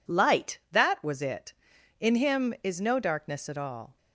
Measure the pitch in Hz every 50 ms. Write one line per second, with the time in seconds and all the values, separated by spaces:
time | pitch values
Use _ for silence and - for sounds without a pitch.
0 | _ - 170 180 214 294 233 135 - - - - _ _ - 208 254 339 403 -
1 | - 151 143 131 143 135 110 - _ - _ _ _ _ _ _ _ _ _ _
2 | - 226 240 233 269 294 269 269 254 240 - - - 190 180 165 202 226 247 262
3 | 226 175 156 151 _ - 143 139 - - 147 143 143 135 123 117 113 131 _ _
4 | _ _